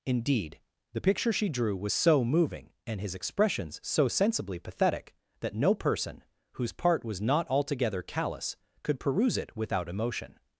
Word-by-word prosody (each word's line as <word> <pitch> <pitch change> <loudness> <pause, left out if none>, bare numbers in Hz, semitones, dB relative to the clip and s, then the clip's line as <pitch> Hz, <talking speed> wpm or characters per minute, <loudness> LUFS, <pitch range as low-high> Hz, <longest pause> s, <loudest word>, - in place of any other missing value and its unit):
Indeed, 120 - 0 0.3
the - - -3
picture 205 +4 +2
she 210 0 +1
drew 120 - 0
was 100 +2 -2
so 155 -6 +5
moving, 155 +6 +1
and 110 -4 -4
his 100 -3 -4
expressions 95 - 0
so 145 -5 +3
sensibly 115 - +1
pathetic, - - -1 0.3
that - - -4
no - - +4
person, - - -2 0.3
whose 120 -2 -3
part 175 -4 +2
was 110 -4 -5
not 150 +9 +2
altogether 130 -8 0
callous, - - -3 0.3
could 150 -3 -1
peruse 205 - +2
it - - -6
without 95 -6 -2
emotion. 110 +7 -4
125 Hz, 160 wpm, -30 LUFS, 105-160 Hz, 0.3 s, so